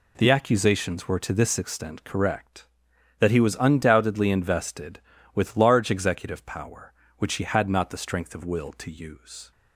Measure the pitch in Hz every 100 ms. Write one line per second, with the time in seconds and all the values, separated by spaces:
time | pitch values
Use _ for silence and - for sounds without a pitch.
0 | _ - 120 139 - 107 104 101 - 85
1 | - 92 - 98 117 - 87 - 80 78
2 | - 98 98 76 _ - _ _ _ _
3 | _ _ 107 120 110 92 131 143 123 110
4 | 107 104 101 98 90 85 - - 78 -
5 | _ _ _ - 92 110 110 123 110 95
6 | 92 87 - 90 - 82 73 - - _
7 | _ _ 101 - 104 110 98 95 90 90
8 | - 90 82 - 87 85 71 - - 82
9 | 80 73 - - - _ _